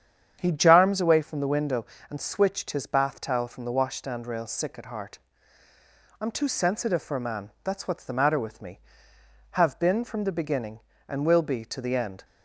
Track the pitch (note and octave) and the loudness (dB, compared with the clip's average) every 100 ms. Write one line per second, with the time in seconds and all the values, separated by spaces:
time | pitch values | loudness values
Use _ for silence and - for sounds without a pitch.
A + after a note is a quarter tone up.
0 | _ _ _ _ F3+ D3+ E3 E3+ F#3+ F#3 | _ _ _ _ -4 4 8 10 8 2
1 | E3+ D#3+ D3 D3 C#3 D3 D3 B2 - - | 4 4 2 -4 -2 0 0 -4 -6 -20
2 | - D3 - - G3 - - - - C#3 | -12 -10 -8 0 0 0 -6 -6 -2 0
3 | C3+ - - B2 A#2+ - A#2+ B2+ C3 - | 0 -4 -4 -2 -2 -6 -4 -2 -2 -4
4 | C3+ A#2+ A#2+ A#2 A2+ - D3 - A#2+ A#2 | -8 -8 -6 -6 -6 -8 -8 -8 -12 -10
5 | G2+ - _ _ _ _ _ _ _ _ | -10 -14 _ _ _ _ _ _ _ _
6 | _ _ A3 - C#4+ - F3+ G#3+ A#3 F3 | _ _ -8 -4 -4 0 -2 -2 -2 -4
7 | - C3+ B2 A2 G2+ _ - G3 - E3+ | -4 -6 -4 -6 -8 _ -8 -6 -6 -8
8 | - B2 D3 D3+ A2 - F#2+ G2 _ _ | -6 0 2 2 -4 -8 -14 -14 _ _
9 | _ _ _ _ _ - E3 - F3 G#3+ | _ _ _ _ _ 2 2 4 0 0
10 | A#3 G#3+ G3 E3+ D3+ C#3 A2 A2 _ _ | -4 -4 -4 -4 -2 -2 -4 -12 _ _
11 | - C#3 D3+ E3+ D3 B2 A2+ - B2 B2+ | -8 -4 4 2 2 -4 -4 -8 -4 -2
12 | G#2+ F#2+ - _ | -4 -8 -20 _